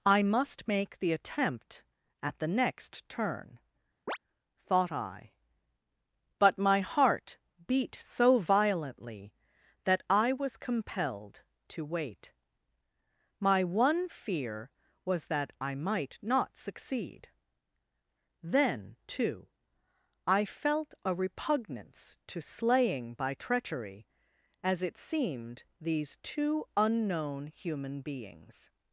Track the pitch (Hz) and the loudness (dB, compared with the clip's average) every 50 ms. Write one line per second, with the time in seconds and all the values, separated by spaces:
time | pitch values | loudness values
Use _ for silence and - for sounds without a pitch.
0 | _ 202 196 208 202 202 208 240 277 - - - - - 208 196 202 - - _ | _ 6 6 6 6 4 2 2 0 0 -6 -8 -4 0 0 0 0 -4 -6 _
1 | 196 170 160 160 - - - - 277 180 127 113 _ _ - - _ _ _ _ | -2 0 0 -2 -4 -6 -2 0 0 0 0 -4 _ _ -18 -18 _ _ _ _
2 | _ _ _ _ - 143 - _ 156 156 180 240 262 175 - - - - - - | _ _ _ _ -2 -2 -2 _ -2 0 2 2 2 0 -2 -4 -10 -10 -10 -14
3 | _ _ - - 220 180 123 101 - - - - _ _ _ _ _ _ _ _ | _ _ -4 -2 -2 -2 -2 -6 -10 -14 -20 -20 _ _ _ _ _ _ _ _
4 | _ - - - _ _ _ _ _ _ _ _ _ - 190 185 185 170 160 131 | _ -10 -10 -10 _ _ _ _ _ _ _ _ _ 2 2 2 2 2 -2 -4
5 | 110 95 92 98 - - _ _ _ _ _ _ _ _ _ _ _ _ _ _ | -4 -4 -8 -12 -16 -20 _ _ _ _ _ _ _ _ _ _ _ _ _ _
6 | _ _ _ _ _ _ _ _ 202 196 - - 196 196 196 196 190 - - 294 | _ _ _ _ _ _ _ _ 6 6 6 6 4 4 4 4 2 0 4 6
7 | 277 220 143 - _ - - _ _ _ _ _ 170 - 254 269 254 - - - | 6 6 6 2 _ -14 -20 _ _ _ _ _ -2 0 0 0 0 -2 -8 -16
8 | - - - - 240 247 208 233 170 - 196 202 208 214 196 170 151 135 127 - | -14 -12 0 4 6 6 6 6 4 4 4 4 4 4 2 0 -2 -6 -8 -10
9 | 107 120 110 101 98 107 _ _ _ _ _ _ _ _ _ _ _ 190 185 185 | -12 -12 -10 -10 -12 -14 _ _ _ _ _ _ _ _ _ _ _ 2 2 2
10 | - - 190 208 226 247 262 254 277 269 - - - - 240 233 208 - - 202 | 2 2 4 4 4 2 2 0 -2 -4 -4 -6 -4 -2 -2 -2 -2 -4 -2 -2
11 | 165 135 110 101 107 101 - - _ _ _ _ _ _ - - 151 147 165 170 | -2 -2 -2 -6 -10 -12 -16 -20 _ _ _ _ _ _ -8 -8 -6 -4 -4 -4
12 | 156 123 101 _ - - _ _ _ _ _ _ _ _ _ _ _ _ _ _ | -4 -4 -8 _ -18 -20 _ _ _ _ _ _ _ _ _ _ _ _ _ _
13 | _ _ _ _ _ _ _ _ 196 196 190 190 185 175 175 208 247 285 320 349 | _ _ _ _ _ _ _ _ 2 4 4 4 2 2 2 4 4 4 4 2
14 | 359 339 - - - - 185 156 131 113 107 107 113 - _ _ _ _ _ _ | -2 -4 -8 -10 -4 -4 -2 -2 -2 -4 -6 -8 -10 -12 _ _ _ _ _ _
15 | _ 185 185 165 - - 160 147 143 - _ _ 131 139 139 139 151 185 214 190 | _ -2 -2 -2 -2 -2 -2 -2 -2 -2 _ _ -6 -4 -4 -2 -2 -2 0 -2
16 | 143 - - - - 214 247 269 - - _ - - 202 - - - - 277 247 | -2 -4 -8 -10 -4 0 0 0 0 0 _ -10 -10 -8 -8 -8 -6 -4 -4 -4
17 | 185 117 - - - - _ _ _ _ _ _ _ _ _ _ _ _ _ _ | -4 -6 -10 -16 -20 -20 _ _ _ _ _ _ _ _ _ _ _ _ _ _
18 | _ _ _ _ _ _ _ _ - 165 202 269 294 226 143 107 95 98 107 _ | _ _ _ _ _ _ _ _ -6 0 2 2 4 2 0 -4 -8 -14 -16 _
19 | _ - - - 247 170 113 90 - _ _ _ _ _ _ _ _ _ _ _ | _ -10 -2 0 0 0 0 -4 -12 _ _ _ _ _ _ _ _ _ _ _
20 | _ _ _ _ _ - 190 202 214 - - - - 294 302 311 311 _ - _ | _ _ _ _ _ 2 2 2 2 0 -6 -2 0 0 0 0 -2 _ -14 _
21 | _ 190 180 175 185 190 _ - - - 302 269 220 - 139 107 - - - - | _ -2 0 0 -2 -4 _ -6 0 0 0 0 0 -6 -8 -10 -10 -12 -14 -14
22 | - - - _ _ - - 170 151 - - - 226 233 247 262 254 208 156 127 | -14 -14 -16 _ _ -10 -8 -8 -6 -6 -6 -2 2 2 4 4 4 2 0 -2
23 | 120 117 117 - 139 135 139 _ - - 240 247 - - 160 131 110 98 98 104 | -4 -8 -4 -2 -2 -2 -2 _ -2 -2 -2 -2 0 -4 -6 -6 -6 -8 -10 -12
24 | - _ _ _ _ _ _ _ _ _ _ _ - 185 190 165 185 170 - - | -18 _ _ _ _ _ _ _ _ _ _ _ 0 0 0 0 -2 -4 -4 -8
25 | - - - 320 269 185 139 120 117 117 120 - - _ _ _ 160 165 160 151 | -6 -4 0 0 0 0 -2 -4 -8 -10 -12 -14 -16 _ _ _ -4 -2 0 0
26 | 151 - - _ - - - 294 294 294 302 311 - _ _ 202 214 220 226 233 | -2 -4 -8 _ -10 -6 -4 -2 0 0 0 -2 -4 _ _ 2 2 4 2 2
27 | 220 202 180 160 151 147 139 139 143 151 _ - - 175 156 143 139 135 139 143 | 0 0 0 -2 -2 -4 -4 -6 -8 -10 _ -8 -6 -4 -4 -4 -4 -6 -6 -6
28 | 131 151 143 131 113 95 - 80 80 104 - - - - _ _ _ _ | -6 -6 -6 -6 -8 -10 -14 -18 -20 -18 -16 -16 -16 -16 _ _ _ _